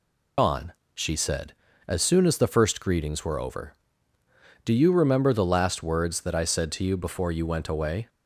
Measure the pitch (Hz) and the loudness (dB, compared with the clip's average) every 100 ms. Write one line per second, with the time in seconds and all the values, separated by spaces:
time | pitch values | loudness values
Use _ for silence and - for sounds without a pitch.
0 | _ _ _ - 107 67 80 _ _ - | _ _ _ 0 0 0 -8 _ _ -10
1 | - 78 - 71 - _ _ _ - 87 | -6 -4 -4 -4 -8 _ _ _ -6 -2
2 | - 180 180 - 120 117 110 - - 85 | 2 4 4 2 2 4 2 2 0 0
3 | 76 76 82 71 64 - - _ _ _ | 0 -6 -6 -6 -6 -8 -14 _ _ _
4 | _ _ _ _ - _ - 117 170 180 | _ _ _ _ -20 _ -2 4 4 4
5 | 147 131 135 110 90 90 92 - 82 82 | 4 4 2 2 2 2 0 -2 -2 -2
6 | 85 85 87 82 85 - 82 - 95 92 | -2 -4 -4 -2 -2 -2 -4 -4 -2 -2
7 | 85 - 87 82 82 82 78 78 78 92 | -4 -4 -4 -2 -2 -4 -4 -4 -4 -4
8 | 113 _ | -8 _